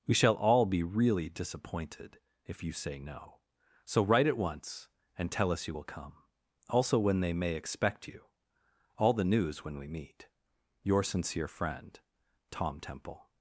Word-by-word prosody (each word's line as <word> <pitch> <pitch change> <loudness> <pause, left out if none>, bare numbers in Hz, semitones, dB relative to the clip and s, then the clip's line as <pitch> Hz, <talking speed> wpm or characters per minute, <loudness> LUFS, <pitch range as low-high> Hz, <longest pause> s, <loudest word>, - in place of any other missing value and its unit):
We - - +4
shall - - +7
all 120 +2 +6
be 95 -4 0
really 100 -2 +2
disappointed 80 -3 -9 0.3
if - - -11
you - - -5
say 70 -1 -6
'no,' 70 -1 -14 0.4
so 115 - +3
write 115 +8 +6
at 150 - +2
once 85 -8 -6 0.3
and 85 -1 -4
tell 95 -4 +1
us 85 - -3
you 80 - -7
will 75 -1 -9
come, - - -14 0.5
also 125 0 +3
when 100 -3 +2
they 85 -1 0
may 85 -1 -1
expect 80 - -2
you. - - -16 0.7
All 110 +3 +6
the 100 -5 -1
news 90 -7 +1
when 75 -2 -8
we 70 - -11
meet. 80 -2 -12 0.5
Your 100 0 +3
sincere 95 -3 -2
friend, - - -7 0.5
Tom - - -5
Temple. - - -13
90 Hz, 165 wpm, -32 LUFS, 80-110 Hz, 0.7 s, shall